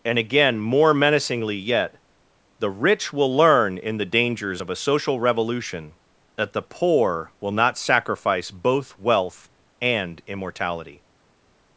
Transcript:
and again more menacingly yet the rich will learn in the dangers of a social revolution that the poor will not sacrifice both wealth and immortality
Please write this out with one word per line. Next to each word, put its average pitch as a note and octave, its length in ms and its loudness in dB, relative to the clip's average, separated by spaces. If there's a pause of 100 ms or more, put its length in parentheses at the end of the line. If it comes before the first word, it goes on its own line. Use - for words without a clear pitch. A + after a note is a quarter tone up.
and A#2+ 140 0
again A#2+ 420 2
more C#3 340 4
menacingly C3+ 640 0
yet G2+ 400 -2 (600)
the G#2+ 100 -2
rich C#3 440 -2
will C#3 220 0
learn C3 420 4
in A2 200 -6
the G#2 80 -2
dangers G2+ 560 -2
of F2 100 -8
a F2+ 60 -2
social C#3+ 440 -2
revolution A2+ 760 -2 (420)
that A#2+ 160 -4
the G#2 100 -4
poor G#2+ 800 0
will G2+ 100 -4
not A2+ 260 0
sacrifice G#2+ 720 -2
both B2 480 -2
wealth G2 500 -2 (320)
and G2+ 460 -4
immortality F2 760 -8 (720)